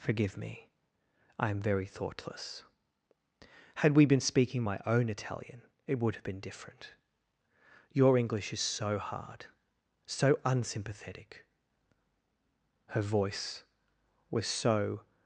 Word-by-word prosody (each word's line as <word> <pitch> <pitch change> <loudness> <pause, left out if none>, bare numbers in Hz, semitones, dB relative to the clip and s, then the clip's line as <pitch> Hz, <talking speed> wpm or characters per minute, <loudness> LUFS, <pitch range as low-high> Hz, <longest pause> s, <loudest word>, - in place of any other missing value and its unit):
"Forgive 105 -4 -1
me, - - -12 0.7
I - - 0
am 100 0 -4
very 100 -3 0
thoughtless. 100 - -9 1.1
Had 155 -3 +4
we 150 -1 +10
been 140 -1 +6
speaking 125 -1 +2
my 100 -3 -3
own 115 +1 +3
Italian 115 +2 -9 0.3
it 135 -3 -1
would 115 -2 0
have - - -17
been 95 -1 -8
different. - - -14 1.0
Your 130 -1 +7
English 110 -4 -2
is 105 - -2
so 105 0 -1
hard, - - -10 0.6
so 140 +2 +3
unsympathetic." 110 -5 -5 1.4
Her - - 0
voice 105 -1 -2 0.7
was - - -2
so 105 -1 0
110 Hz, 115 wpm, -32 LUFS, 100-125 Hz, 1.4 s, we